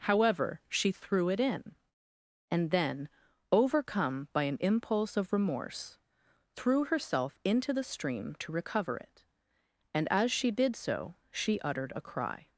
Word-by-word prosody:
However, 205 -6 +3
she 200 -2 +3
threw 185 -2 0
it 195 +6 +1
in, 265 +1 -1 0.7
and 170 -2 +1
then, 150 -5 +1 0.4
overcome 200 - +3
by 150 -1 +2
an 140 -1 -1
impulse 215 +2 +1
of 200 -1 0
remorse, 200 -1 -2 0.6
threw 260 +3 +3
herself 145 - -1
into 250 +8 +2
the 270 0 0
stream 150 - -5
to 170 -2 -7
recover 175 +4 -2
it, - - -16 0.7
and 155 +1 +1
as 230 +5 +4
she 250 -2 +2
did 255 +1 +2
so 175 - -4 0.2
she 215 -2 +1
uttered 135 -3 -3
a - - -4
cry. - - -6
200 Hz, 145 wpm, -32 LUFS, 160-235 Hz, 0.7 s, as